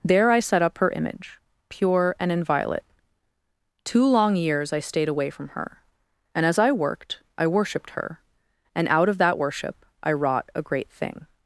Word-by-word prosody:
There 195 +5 +5
I 235 - +6
set 195 -5 +2
up 170 0 +1
her 185 -1 +3
image, 80 - -7 0.3
pure 185 -1 +1
and 180 - 0
inviolate. 170 -1 -1 1.0
Two 240 +2 +3
long 215 -6 +5
years 150 -4 -1
I 150 - -1
stayed 155 +1 -2
away 145 -2 -1
from - - -12
her, - - -9 0.6
and 160 - +2
as 165 +4 +3
I 230 +5 +6
worked, 280 - -3 0.2
I 165 - +2
worshipped 205 +5 -1
her, - - -8 0.5
and 165 0 +1
out 160 +5 +4
of 205 - 0
that 175 -1 +3
worship 140 -1 -5 0.2
I - - +1
wrought 140 -3 0
a - - -3
great - - -4
thing. - - -9
175 Hz, 180 wpm, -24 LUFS, 155-200 Hz, 1.0 s, I